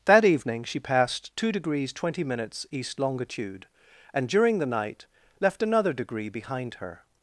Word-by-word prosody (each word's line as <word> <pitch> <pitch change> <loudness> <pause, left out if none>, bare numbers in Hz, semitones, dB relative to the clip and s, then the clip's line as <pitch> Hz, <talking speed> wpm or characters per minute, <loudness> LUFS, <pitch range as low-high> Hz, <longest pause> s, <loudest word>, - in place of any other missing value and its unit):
That 215 +3 +10
evening 125 - +3
she 150 - -4
passed 130 -3 +1
two 225 0 +1
degrees 150 - -2
twenty 175 +3 -3
minutes 120 -6 -5
east 130 -2 -6
longitude, 125 -8 -4 0.5
and 135 -2 0
during 220 - +5
the 150 - 0
night 110 -4 -4 0.4
left 195 +1 +2
another 220 -5 +3
degree 115 -4 -6
behind 120 +1 -7
her. - - -12
135 Hz, 160 wpm, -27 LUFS, 120-185 Hz, 0.5 s, That